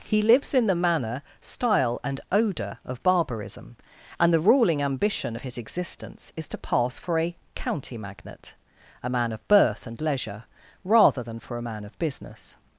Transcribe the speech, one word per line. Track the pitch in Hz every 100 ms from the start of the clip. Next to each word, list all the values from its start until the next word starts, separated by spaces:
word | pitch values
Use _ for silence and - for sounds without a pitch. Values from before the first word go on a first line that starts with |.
He | - 214
lives | 214 262 -
in | 269 220
the |
manner, | 175 175 165 113 131 - -
style, | - - 247 185 123 120
and | 139 135 -
odour | 202 226 175 101 -
of | - 127
Barbarism; | 180 185 156 113 104 - 110 120 _ - - -
and | 170
the | 165
ruling | 175 269 202 147
ambition | 143 131 208 - 123 113
his | 131 123
existence | 110 - 175 - 107 - - -
is | -
to | -
pass | - 151 123 -
for | - 165
a | 170 - _
"county | - 254 170 - 117
magnate", | 101 98 104 104 - - _ _ - -
a | 127
man | 127 117
of | 110 _
birth | 208 127 104 -
and | 117
leisure, | 156 135 - 104 - _ - _
rather | 180 226 175 123
than | 117 113
for | - 120
a |
man | 120 107
of | 104 _
business. | 160 - 120 110 - - _